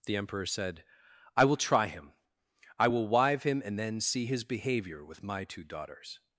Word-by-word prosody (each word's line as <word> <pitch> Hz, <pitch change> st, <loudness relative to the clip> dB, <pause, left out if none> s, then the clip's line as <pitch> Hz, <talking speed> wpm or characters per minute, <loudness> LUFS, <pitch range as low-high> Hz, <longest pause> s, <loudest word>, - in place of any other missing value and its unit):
The 105 Hz, -, -2 dB
emperor 100 Hz, -1 st, -5 dB
said, 90 Hz, -3 st, -4 dB, 0.5 s
"I 130 Hz, -, +9 dB
will 145 Hz, +2 st, +4 dB
try -, -, +4 dB
him! -, -, -14 dB, 0.7 s
I -, -, +7 dB
will 120 Hz, -2 st, +1 dB
wive 135 Hz, +5 st, +4 dB
him, 140 Hz, -2 st, +1 dB
and 100 Hz, 0 st, -6 dB
then 110 Hz, 0 st, -4 dB
see 120 Hz, +2 st, +1 dB
his 125 Hz, -2 st, -2 dB
behavior 110 Hz, -, -4 dB
with 80 Hz, +5 st, -18 dB
my 100 Hz, -1 st, -5 dB
two -, -, -13 dB
daughters." -, -, -12 dB
110 Hz, 190 wpm, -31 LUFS, 100-125 Hz, 0.7 s, I